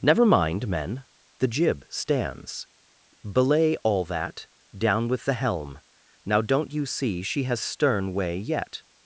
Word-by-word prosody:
"Never 240 Hz, -, +7 dB
mind, 85 Hz, -, +4 dB
men, 95 Hz, -, -4 dB, 0.3 s
the 130 Hz, -, +2 dB
jib 120 Hz, -, +1 dB
stands. -, -, -3 dB, 0.6 s
Belay 150 Hz, +8 st, +4 dB
all 100 Hz, -4 st, +2 dB
that, 85 Hz, -2 st, -5 dB, 0.3 s
down 110 Hz, +2 st, +2 dB
with 125 Hz, +1 st, -2 dB
the 135 Hz, -, +2 dB
helm, 85 Hz, -, -3 dB, 0.5 s
now 105 Hz, +1 st, +3 dB
don't 135 Hz, +7 st, 0 dB
you 150 Hz, -2 st, -2 dB
see 120 Hz, -9 st, -2 dB
she 135 Hz, +9 st, -1 dB
has 125 Hz, -2 st, -1 dB
stern 105 Hz, -11 st, +1 dB
way 90 Hz, -2 st, -2 dB
yet? 95 Hz, +4 st, -4 dB
110 Hz, 145 wpm, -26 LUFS, 95-135 Hz, 0.6 s, Never